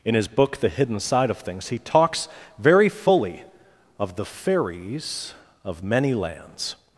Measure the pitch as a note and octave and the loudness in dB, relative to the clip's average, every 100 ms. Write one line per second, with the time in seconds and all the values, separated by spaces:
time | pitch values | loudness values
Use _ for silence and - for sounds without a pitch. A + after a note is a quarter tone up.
0 | A2+ A2+ G2 - C#3 - G#2+ - C3 G#2+ | 2 0 2 2 2 2 -2 0 -2 -2
1 | - B2+ B2+ G2+ - F2+ - A#2+ - D#3 | 0 0 0 -2 -6 -10 -8 -8 2 4
2 | D#3+ - - - - - B2 F#3 G#3 - | 4 -2 -10 -14 -20 2 6 6 4 2
3 | - F#3 G2 E2 - _ _ _ _ - | 2 2 2 -8 -18 _ _ _ _ -6
4 | G2+ F#2 G2+ - - F#3+ G#2 F2 F#2 C#3+ | -6 -4 -10 -6 -2 0 0 -6 -10 -10
5 | - - - - - _ - E2+ F#2+ A#2+ | -8 -10 -12 -16 -20 _ -10 -8 0 0
6 | C#3 A#2+ E2+ D2+ D2+ - - - _ | 2 0 -4 -8 -18 -10 -10 -10 _